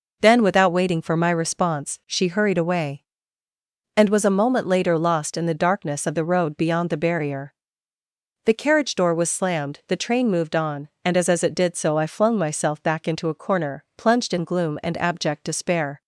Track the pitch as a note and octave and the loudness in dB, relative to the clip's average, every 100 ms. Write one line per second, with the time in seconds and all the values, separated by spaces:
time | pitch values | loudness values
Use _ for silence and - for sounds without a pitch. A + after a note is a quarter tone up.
0 | _ _ G#3+ A#3+ G3+ F#3+ F#3+ F3 F#3 E3 | _ _ 4 6 4 4 4 2 0 -2
1 | - E3 E3+ E3+ E3 - F3+ D3+ C#3+ - | 0 0 2 0 -2 -2 -2 -2 -6 -14
2 | _ - F3+ F3+ G#3 F3 E3 F3+ D3 C#3+ | _ -2 -2 0 0 0 0 -2 -4 -8
3 | _ _ _ _ _ _ _ _ _ - | _ _ _ _ _ _ _ _ _ 2
4 | G#3+ G#3 G3+ F#3+ A3+ B3+ E3+ F#3 F3+ E3 | 4 4 2 2 2 0 0 0 2 2
5 | E3+ D#3+ D3 - E3+ D#3 F3 G3+ E3 C#3+ | 2 0 -2 -4 -4 0 0 0 -4 -4
6 | - D#3+ D#3+ F3+ D#3+ D3+ E3 E3 F3 D#3+ | -4 -4 0 0 0 -2 -2 0 -2 -2
7 | E3 E3+ D3 C#3 C#3+ _ _ _ _ _ | -2 -2 -4 -6 -10 _ _ _ _ _
8 | _ _ _ _ - A3 C#4 D#4 C#4+ - | _ _ _ _ 0 0 2 2 2 0
9 | F3 E3 E3+ - F#3 E3 C#3+ C#3+ - F#3 | 0 2 -2 -2 -2 -2 -4 -10 -6 -4
10 | - A#3+ B3 F3 D#3+ E3 D#3 C#3+ D3 _ | -2 0 2 0 0 -2 -2 -6 -12 _
11 | F3+ F3+ F3 F3 E3+ D#3+ F3+ - E3 D3+ | 0 0 2 2 0 0 -2 0 -2 0
12 | D#3 - G#3+ A3 D#3 D#3 D#3+ D3+ F3 D#3+ | -2 0 0 2 -2 -2 -4 -2 -4 -2
13 | - D#3+ E3 D3+ - F#3+ D3+ C#3 _ - | -4 -4 -4 -6 -2 -2 -2 -8 _ -2
14 | A3+ A#3+ - F3 E3 F3+ E3 D3+ E3+ E3 | 0 2 0 -4 -2 -2 -2 -4 -6 -4
15 | F3 E3+ D#3+ D3 - D#3 - E3+ C#3+ C#3+ | -4 -2 -4 -4 -6 -6 -2 -2 -2 -8